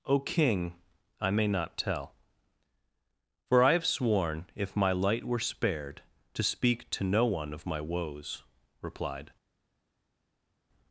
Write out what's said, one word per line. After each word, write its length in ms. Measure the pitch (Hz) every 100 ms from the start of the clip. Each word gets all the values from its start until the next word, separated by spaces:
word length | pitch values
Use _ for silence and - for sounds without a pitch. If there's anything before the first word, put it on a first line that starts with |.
"O 140 | - 139
King! 600 | - - 147 98 87 - _ _ _ _
I 100 | 98
may 180 | 104 107
not 300 | 98 80 -
tell; 380 | - 80 69 _ _ _ _ _ _ _ _ _ _ _ _ _ _
for 140 | 127
I 100 | 131
have 120 | 170
sworn, 600 | - - 123 104 82 80 82
if 220 | - 98
my 160 | 104 95
light 320 | 92 98 117
were 160 | 120 120
spared, 640 | - - 107 78 71 - _ _ _
to 100 | -
speak 480 | 107 - 123 117 -
to 140 | -
no 200 | 95 104
one 280 | 120 85 76
of 120 | 76
my 140 | 90 78
woes," 640 | 78 87 82 73 73 - _ _ _ _
replied. 500 | 82 - 78 69 73 _ _ _ _ _ _ _ _ _ _ _ _ _ _ _ _